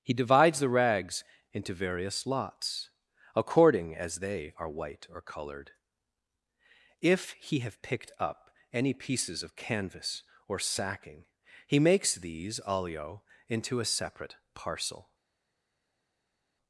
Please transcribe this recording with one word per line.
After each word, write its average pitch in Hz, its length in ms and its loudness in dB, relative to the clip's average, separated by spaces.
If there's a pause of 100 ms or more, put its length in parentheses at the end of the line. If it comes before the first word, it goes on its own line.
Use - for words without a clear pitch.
He 131 100 -2
divides 135 460 8
the 143 100 2
rags 117 540 2 (300)
into 101 200 -4
various 90 520 -4
lots, - 640 -4 (460)
according 113 600 6
as 85 220 -6
they 87 400 -6
are 82 100 -6
white 76 420 -10
or 85 120 -14
colored 71 500 -12 (1300)
if 180 380 2
he 147 200 -2
have 117 220 -8
picked - 380 -6
up 78 300 -6 (220)
any 127 220 0
pieces 90 480 -4
of 85 140 -14
canvas - 680 -6 (240)
or 95 120 -4
sacking, 95 680 -6 (400)
he 143 140 4
makes 180 360 4
these 87 520 -8
alio 87 560 -4 (240)
into 117 320 -2
a 110 60 -4
separate - 500 -6 (180)
parcel. - 560 -8 (1600)